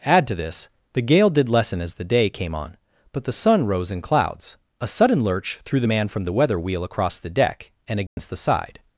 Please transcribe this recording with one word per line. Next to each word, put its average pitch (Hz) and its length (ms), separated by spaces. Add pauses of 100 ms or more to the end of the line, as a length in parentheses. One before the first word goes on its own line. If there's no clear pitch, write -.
Add 156 240
to 107 80
this, 80 340 (240)
the 131 80
gale 170 280
did 147 180
lessen 113 320
as 85 160
the - 80
day 110 260
came 82 260
on, 78 220 (340)
but 135 140
the 127 60
sun 190 360
rose 92 240
in 90 100
clouds. - 560 (220)
A 123 80
sudden 208 360
lurch 95 400
threw - 160
the 120 80
man 110 220
from 95 180
the 90 80
weather 117 260
wheel 90 260
across 90 340
the 87 100
deck - 440 (160)
and 107 100
against - 320
the 92 60
side. - 420 (180)